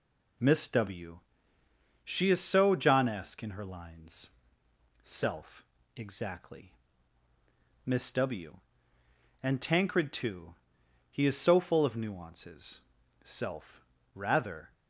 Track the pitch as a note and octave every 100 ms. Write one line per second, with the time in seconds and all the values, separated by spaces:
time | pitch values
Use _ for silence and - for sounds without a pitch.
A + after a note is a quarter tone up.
0 | _ _ _ _ B2+ D3+ - B2 G2+ F2+
1 | E2+ E2+ _ _ _ _ _ _ _ _
2 | - - F#3+ F3+ - F#3+ G3 F3+ D3 C3+
3 | B2+ G#2 F2+ - A2 F#2+ G2 F2+ E2+ E2
4 | D#2+ - - _ _ _ _ _ _ _
5 | - - A#2 D#2+ - - _ _ _ -
6 | G#2+ - G#2 F2+ - - F#2 _ _ _
7 | _ _ _ _ _ _ _ _ - B2
8 | - - C3 G#2+ D#2 E2 _ _ _ _
9 | _ _ _ _ C3 C3 - E3+ G3 F3+
10 | D3 - A#2+ F2+ E2+ F2 _ _ _ _
11 | _ - C#3+ C3 - F3 F3 E3 C#3+ A2
12 | A2 F#2+ E2 E2 F2 D#2 - - _ _
13 | _ _ - - G#2+ D#2 - - _ _
14 | _ F#2+ G2+ D3 G#2+ D#2 - _